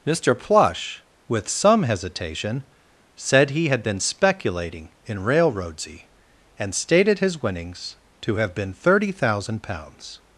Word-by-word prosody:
Mister 155 -3 +1
Plush, 210 - +2 0.2
with - - -3
some 210 +1 +4
hesitation, 105 - -5 0.5
said 135 +1 +4
he 160 +2 0
had 130 -5 0
been 105 -3 -3
speculating 90 - -1
in 110 -4 -8
railroadsy 95 - -1 0.5
and 100 -3 -6
stated 190 - +3
his 185 -6 -1
winnings 90 -4 -7 0.2
to - - -3
have 110 -5 -2
been 100 -3 -6
thirty 195 - +3
thousand 110 - -2
pounds. 80 -10 -13
110 Hz, 125 wpm, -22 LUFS, -, 0.5 s, some